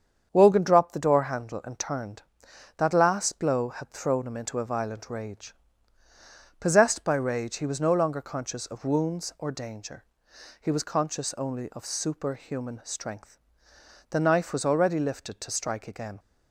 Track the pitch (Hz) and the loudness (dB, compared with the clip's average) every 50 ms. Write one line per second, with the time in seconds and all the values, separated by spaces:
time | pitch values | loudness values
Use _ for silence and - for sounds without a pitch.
0 | _ _ _ _ _ _ - 180 196 208 190 202 175 170 180 170 170 - - 156 | _ _ _ _ _ _ 6 8 8 10 8 6 4 6 6 6 6 4 -8 -2
1 | 151 151 143 143 135 135 139 120 117 113 120 101 - 127 123 _ - - 147 131 | 2 4 4 4 4 0 -6 -6 -6 -8 -10 -10 -10 -10 -12 _ -6 -6 -4 -6
2 | 117 101 104 - _ _ _ _ - - - - - - _ - 160 160 165 170 | -6 -8 -12 -16 _ _ _ _ -20 -20 -20 -20 -20 -20 _ -2 0 2 4 6
3 | 165 175 185 202 - - - _ 170 151 131 123 120 120 120 - 131 _ - - | 6 6 4 2 -2 -4 -4 _ 0 0 2 2 0 -4 -6 -12 -14 _ -14 -4
4 | - 147 135 127 123 123 117 117 117 - - 123 117 113 123 117 113 107 110 110 | 0 0 0 0 -2 -6 -8 -8 -8 -4 -4 -4 -2 -2 -2 -2 -2 -4 -6 -10
5 | - - 120 113 110 107 101 _ - - _ _ _ _ _ _ _ _ _ _ | -10 -10 -8 -8 -8 -10 -12 _ -18 -20 _ _ _ _ _ _ _ _ _ _
6 | _ _ _ - - - - - - - _ _ - 175 160 202 226 233 - - | _ _ _ -20 -20 -20 -20 -20 -20 -20 _ _ -2 4 6 6 6 6 2 -2
7 | _ 165 147 139 127 127 120 120 117 117 - - 156 139 139 131 156 160 175 175 | _ 0 0 2 2 0 -2 -2 -4 -6 -6 -6 -4 -4 -2 0 2 2 4 4
8 | 165 156 143 143 - - - 135 123 - - 123 - - - - - 135 143 151 | 2 0 -2 -6 -10 -8 -8 -8 -6 -6 -10 -10 -10 -12 -12 -6 -2 0 0 2
9 | 160 160 170 175 - - - _ 156 147 135 - 120 113 110 107 - - - - | 0 0 -4 -6 -10 -12 -12 _ -8 -8 -8 -8 -10 -10 -10 -12 -14 -14 -16 -16
10 | _ _ _ _ _ _ - - - - - _ _ 165 147 151 - - - 160 | _ _ _ _ _ _ -20 -20 -20 -20 -20 _ _ 0 0 0 -2 0 -2 -2
11 | 151 156 - - 139 - - - 135 135 127 123 123 - - 120 - - - - | -2 -2 -4 -6 -6 -6 -4 -4 -4 -4 -4 -6 -8 -10 -12 -12 -10 -8 -8 -4
12 | - 156 151 _ - 139 135 - - - 143 131 123 123 120 113 - - - - | -4 -4 -4 _ -4 -4 -4 -6 -8 -8 -6 -6 -6 -8 -10 -12 -10 -12 -10 -8
13 | - 120 104 101 - _ - _ _ _ _ _ _ _ - - - - - - | -8 -10 -10 -10 -14 _ -20 _ _ _ _ _ _ _ -20 -20 -20 -20 -20 -20
14 | _ _ - 156 160 160 160 175 175 - - 139 - 143 147 156 180 185 170 156 | _ _ -2 2 4 4 4 2 2 -2 -6 -2 0 2 4 4 4 2 2 0
15 | 143 139 131 - _ - 104 _ - - - - - 127 113 110 - - 104 - | -2 -2 -4 -6 _ -14 -12 _ -10 -8 -6 -6 -4 -4 -6 -6 -8 -14 -12 -10
16 | 113 107 101 98 _ _ _ _ _ _ | -10 -10 -10 -14 _ _ _ _ _ _